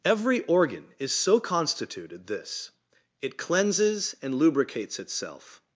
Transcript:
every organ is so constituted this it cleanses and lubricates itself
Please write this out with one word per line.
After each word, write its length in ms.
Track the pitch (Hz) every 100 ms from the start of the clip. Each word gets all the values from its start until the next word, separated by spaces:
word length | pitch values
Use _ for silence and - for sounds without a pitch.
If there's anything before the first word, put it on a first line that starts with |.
every 380 | 175 220 233 254
organ 400 | - 175 160 85 - _
is 160 | 135
so 260 | - - 226
constituted 840 | - 175 156 - 107 95 82 87
this 460 | 92 98 - - - _ _ _ _ _
it 160 | 135 -
cleanses 800 | - 175 202 202 214 214 - -
and 120 | 135
lubricates 640 | 131 160 139 131 120 101 -
itself 640 | 95 - 82 69 - - _